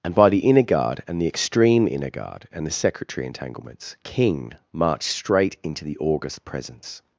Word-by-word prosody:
And 85 +1 -6
by 105 -1 +9
the 100 0 +2
inner 135 0 +6
guard - - -1
and 85 0 -5
the 85 - +1
extreme 115 +5 +3
inner 70 0 -4
guard - - -13
and 75 - -8
the 80 - -7
secretary 65 -4 -3
entanglements, 65 -1 -13
King 80 - -1 0.2
marched 80 -1 -1
straight 95 0 +1
into 80 0 -8
the 75 -1 -8
august 75 -1 -4
Presence. - - -12
85 Hz, 175 wpm, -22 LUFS, 75-105 Hz, 0.2 s, by